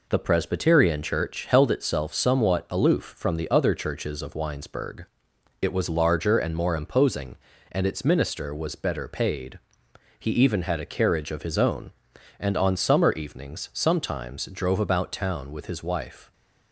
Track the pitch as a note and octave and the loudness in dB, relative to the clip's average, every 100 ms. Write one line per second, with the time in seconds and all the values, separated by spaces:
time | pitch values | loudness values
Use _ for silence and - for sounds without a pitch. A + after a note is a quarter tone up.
0 | _ F#2+ - E2+ - F2 D#3+ E3 F#2+ D2+ | _ -2 4 2 2 0 4 6 6 2
1 | - D#2 - - - B2+ C3+ G#2+ - E2 | -2 -2 -2 -6 2 4 4 0 0 -2
2 | D#2 - B2+ C3 G#2 F2 - F#2 C#3+ A#2 | -2 -2 0 2 2 2 0 2 2 2
3 | - - G2+ E2 E2 D3 B2+ F2 D#2+ D2 | -2 -4 -2 -2 2 2 2 0 -4 -6
4 | D#2 D2 C#2+ D#2 D#2 D2 - A#1+ G#1 - | -6 -6 -8 -6 -6 -6 -8 -8 -8 -12
5 | - _ _ _ _ _ F#2 F#2 F2 E2 | -18 _ _ _ _ _ -2 0 0 2
6 | E2 E2+ G#2 A2+ D2 E2 F2 D#2+ D2+ B2+ | 4 4 2 2 0 -2 0 -2 0 2
7 | C#3+ - C2 - _ _ _ F#2+ F#2+ - | 2 0 -10 -14 _ _ _ -2 -2 0
8 | C3+ F3 A2+ - D2 D2+ D#2 - F#2 D2+ | 0 2 0 -4 -6 -4 -6 -4 -4 -4
9 | C2+ - A#2 C#2+ C2 - _ _ _ - | -8 -2 -2 -2 -8 -14 _ _ _ -20
10 | _ _ A2+ A#2 B2+ G2+ E2+ D#2+ D2+ - | _ _ -2 4 4 2 0 -2 -4 0
11 | G#2+ E2 D2 D#2 E2+ F2+ A#2+ C2+ G#1+ _ | 2 2 -2 -6 -2 0 0 0 -10 _
12 | _ - - _ G2+ F2 F#2+ F#2+ - D3+ | _ -20 -20 _ -2 2 2 2 2 4
13 | D#3 - D2 C2 C#2 - - - D#3 F3 | 4 0 -8 -10 -10 -10 -10 -2 0 0
14 | - C#2+ A#1+ B1 - - F2+ F#2+ F#2+ F2+ | -2 -4 -6 -8 -10 -2 0 0 2 0
15 | - - F#2+ E2 C2+ D2+ - E2+ E2+ F2 | 0 -4 -4 -4 -6 -10 -8 -8 -4 -4
16 | B1+ - - _ _ _ _ | -6 -16 -20 _ _ _ _